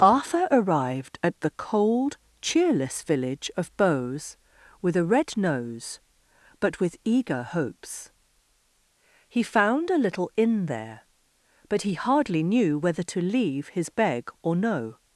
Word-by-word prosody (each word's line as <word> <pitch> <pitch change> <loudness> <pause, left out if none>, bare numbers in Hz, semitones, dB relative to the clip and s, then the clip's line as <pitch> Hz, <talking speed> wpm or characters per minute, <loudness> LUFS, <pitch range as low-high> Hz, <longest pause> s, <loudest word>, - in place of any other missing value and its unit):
Arthur 275 - +6
arrived 150 - +1
at 170 0 0
the 155 - -1
cold, 230 - +1 0.2
cheerless 320 - +2
village 135 -3 -2
of 180 -3 -3
Bowes 145 -7 0 0.5
with 180 -1 +1
a 175 - +4
red 240 - +2
nose, 120 - -3 0.6
but - - 0
with 180 -3 -1
eager 230 - +1
hopes. 165 +7 -6 1.2
He 240 - +1
found 230 - +3
a 340 -5 +4
little 180 -5 -1
inn 220 -3 +3
there, 110 -6 -8 0.7
but 205 0 0
he 200 -1 -1
hardly 245 - +2
knew 175 -4 +2
whether 175 +2 0
to 185 - -2
leave 175 - -1
his 165 -3 -1
beg 195 - 0
or 165 0 0
no. 180 - -2
180 Hz, 135 wpm, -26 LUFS, 150-230 Hz, 1.2 s, Arthur